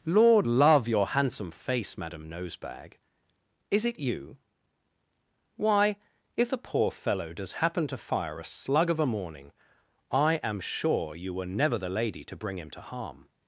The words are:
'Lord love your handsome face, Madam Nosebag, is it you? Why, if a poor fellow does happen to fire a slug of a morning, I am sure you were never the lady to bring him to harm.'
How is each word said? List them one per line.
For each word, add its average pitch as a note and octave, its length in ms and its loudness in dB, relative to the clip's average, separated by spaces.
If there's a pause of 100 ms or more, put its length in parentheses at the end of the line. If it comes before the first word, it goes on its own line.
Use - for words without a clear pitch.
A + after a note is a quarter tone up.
'Lord G#3 440 6
love C3 420 6
your G#2 220 2
handsome C3 420 -2
face, - 480 -4
Madam D#2+ 300 -6
Nosebag, D#2+ 680 -8 (720)
is G#3 160 0
it A#3 140 -4
you? F#2 380 -4 (1200)
Why, G#3 400 2 (400)
if A#3+ 160 2
a B3+ 40 0
poor A#2 360 0
fellow F2+ 400 -2
does F#2+ 260 -8
happen E3 300 0
to C3 80 -6
fire E2 420 -4
a D#2+ 60 -12
slug D#3+ 460 0
of D#3+ 100 -2
a D3 60 2
morning, E2 440 -4 (580)
I D#3 320 2
am G#2 200 -2
sure F2 560 -2
you F2+ 180 -6
were F#2 120 -4
never A#2 320 0
the F2+ 100 -4
lady G2+ 360 -2
to - 120 -12
bring F#2+ 220 -6
him D2+ 120 -10
to - 100 -14
harm.' D#2+ 480 -10 (180)